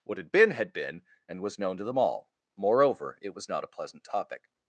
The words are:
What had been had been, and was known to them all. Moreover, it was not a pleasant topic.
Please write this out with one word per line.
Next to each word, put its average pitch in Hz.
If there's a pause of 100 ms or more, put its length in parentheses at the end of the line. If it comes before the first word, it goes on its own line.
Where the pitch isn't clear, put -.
What -
had 82
been 208
had 110
been, 78 (260)
and 92
was 101
known 95
to 98
them 127
all. 73 (240)
Moreover, 101
it 98
was 101
not 76
a -
pleasant 76
topic. - (240)